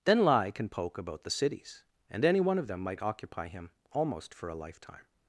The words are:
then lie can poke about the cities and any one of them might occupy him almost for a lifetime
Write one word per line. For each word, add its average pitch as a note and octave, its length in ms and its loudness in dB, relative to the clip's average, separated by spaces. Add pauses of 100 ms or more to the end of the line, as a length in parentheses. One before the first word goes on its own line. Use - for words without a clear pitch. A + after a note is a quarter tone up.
then G#3+ 200 6
lie A2 260 6
can A2 180 -6
poke - 280 -4
about E2+ 260 -8
the G#2 60 -10
cities - 540 -4 (260)
and A2+ 160 0
any F3+ 140 6
one F#3+ 180 2
of D3+ 100 -2
them F#2 140 -6
might F#2 200 -6
occupy G2+ 460 -6
him E2+ 240 -14 (200)
almost C3+ 420 -4
for - 140 -10
a D#2+ 80 -8
lifetime E2 500 -14 (220)